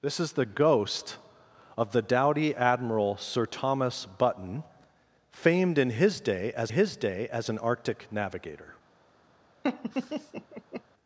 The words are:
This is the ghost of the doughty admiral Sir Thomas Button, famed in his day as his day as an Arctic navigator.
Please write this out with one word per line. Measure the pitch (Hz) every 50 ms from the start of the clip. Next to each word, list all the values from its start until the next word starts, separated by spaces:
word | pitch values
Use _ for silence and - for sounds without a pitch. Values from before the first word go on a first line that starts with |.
This | - 143 - -
is | 170 147
the | - - 127
ghost | 107 101 - 147 160 147 113 104 104 - - - - - - - - - - - _ _ - - - -
of | - 117 101
the | - 120
doughty | 107 - 123 123 135 147 147 147 156 151 -
admiral | - 123 123 123 123 123 117 110 110 104 101 101
Sir | - - - - 123 113
Thomas | - - - - 135 135 135 131 123 - - -
Button, | 98 95 - 127 120 - - 95 90 98 143 156 - _ - - _ _ _ _ _ _ _ _ _
famed | - - - 165 170 180 185 180 165
in | 147 131 127
his | 113 113 175 214 175 -
day | - 117 98 90 95 117
as | - 120 117
his | 110 110 160 214 196 127
day | - - 104 92 92 120 -
as | - 117 113
an | - 110 110
Arctic | 113 117 120 - - - 107 - - -
navigator. | 110 104 104 95 92 90 - 82 76 - - - - _ _ _ _ _ _ _ _ _ _ _ _ _ _ _ _ _ _ 285 - - - - - 269 - - 302 277 - - - 202 - _ - - _ _ - - _ _ _ _ _